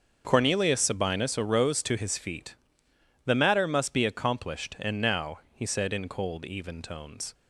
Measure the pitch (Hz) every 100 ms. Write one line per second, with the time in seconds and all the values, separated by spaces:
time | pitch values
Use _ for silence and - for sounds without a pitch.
0 | _ _ - 127 131 190 185 131 - 101
1 | 95 92 123 - 107 110 135 151 - 117
2 | 107 - - 82 - - _ _ _ _
3 | _ _ - 123 160 208 180 147 131 131
4 | 113 - 123 123 - 76 - - 104 104
5 | 113 92 76 - _ _ 110 - 98 101
6 | 90 - 95 82 - 95 90 85 - 80
7 | 73 - - _